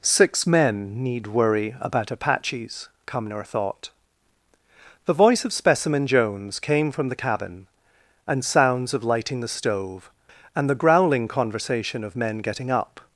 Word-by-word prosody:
Six 200 -1 +5
men 120 -9 +2
need 120 -4 -5
worry 110 0 +1
about - - -3
Apaches, - - -3 0.2
Cumnor 105 -3 -7
thought. 100 -2 -6 1.1
The 175 - +2
voice 220 +7 +6
of 245 - -3
Specimen 145 -7 +2
Jones 105 -6 +1
came 150 +2 +1
from 135 0 -3
the 130 - -5
cabin, 95 -5 -5 0.6
and 130 -2 -1
sounds 125 0 +3
of 130 - -4
lighting 115 +2 -2
the 115 - -6
stove, 95 -4 -5 0.4
and 140 - 0
the 140 - +2
growling 160 -5 +4
conversation 115 -1 -3
of 105 - -10
men 110 -3 -3
getting 115 +4 -5
up. 125 - -2
120 Hz, 140 wpm, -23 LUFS, 105-140 Hz, 1.1 s, voice